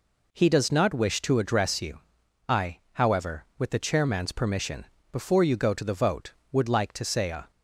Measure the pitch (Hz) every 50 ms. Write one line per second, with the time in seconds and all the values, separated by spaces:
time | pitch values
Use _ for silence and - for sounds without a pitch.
0 | _ _ _ _ _ _ _ - 175 165 156 147 120 - 143 151 185 208 - 123
1 | 110 101 - - - - 135 117 101 - 117 107 95 - - - 92 78 69 -
2 | _ _ _ _ _ _ _ _ _ - 127 104 92 87 85 _ _ _ _ -
3 | 127 113 104 92 87 87 80 76 - _ _ _ 131 - - 107 - - - 156
4 | 147 139 107 90 90 - - - 123 104 98 95 - - 73 65 - _ _ _
5 | _ _ - 127 - - 180 190 180 156 127 104 - 110 101 - 107 101 101 -
6 | 127 104 80 - - - _ _ _ _ - 131 127 117 120 110 104 - - -
7 | 127 - - 123 98 87 80 73 - _ _ _